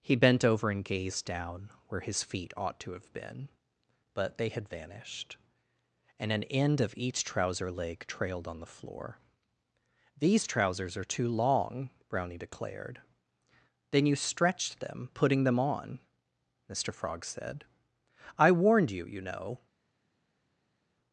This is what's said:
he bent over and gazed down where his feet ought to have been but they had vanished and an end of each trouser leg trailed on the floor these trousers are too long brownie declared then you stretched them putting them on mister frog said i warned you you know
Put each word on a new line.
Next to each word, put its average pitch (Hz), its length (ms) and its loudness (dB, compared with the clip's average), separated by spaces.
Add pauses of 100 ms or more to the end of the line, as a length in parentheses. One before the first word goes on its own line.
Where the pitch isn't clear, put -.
he - 140 4
bent 123 280 8
over 113 260 4
and 101 140 0
gazed 95 420 -2
down 87 440 -6 (180)
where 95 140 -6
his - 220 -6
feet 90 340 -8
ought 98 240 -6
to 92 120 -10
have - 200 -16
been 131 360 -10 (640)
but 98 240 -2
they 113 120 0
had 107 180 -6
vanished - 720 -12 (800)
and 110 140 -2
an 107 120 0
end 143 360 2
of 107 160 0
each 123 280 -2
trouser 92 460 0
leg 85 360 -6
trailed 90 420 -6
on 82 120 -10
the 82 60 -12
floor - 520 -12 (1000)
these 196 280 4
trousers 95 520 0
are 95 60 -4
too 120 260 -2
long 123 600 0 (180)
brownie 87 300 -6
declared - 640 -10 (880)
then 143 160 4
you 143 100 4
stretched - 640 -2
them - 340 -10
putting 135 300 4
them 123 160 4
on 131 400 -4 (680)
mister - 240 -6
frog 82 320 -6
said - 400 -10 (720)
i 160 140 10
warned 180 400 6
you 87 140 -6
you 104 160 -10
know 95 400 -8 (1500)